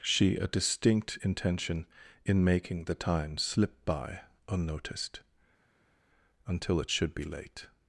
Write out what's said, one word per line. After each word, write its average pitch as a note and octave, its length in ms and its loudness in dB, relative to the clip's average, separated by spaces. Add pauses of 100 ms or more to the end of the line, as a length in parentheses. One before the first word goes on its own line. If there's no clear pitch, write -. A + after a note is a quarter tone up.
She F#2+ 320 4
a F#2+ 120 -2
distinct - 760 2
intention F2+ 640 -2 (380)
in F#2+ 200 4
making F2+ 400 2
the E2+ 100 -2
time D2+ 420 -2
slip - 480 0
by D2 380 -4 (260)
unnoticed, D#2+ 720 -4 (1300)
until F2 340 0
it - 100 -6
should - 240 0
be D2+ 100 -6
late. - 420 -12 (220)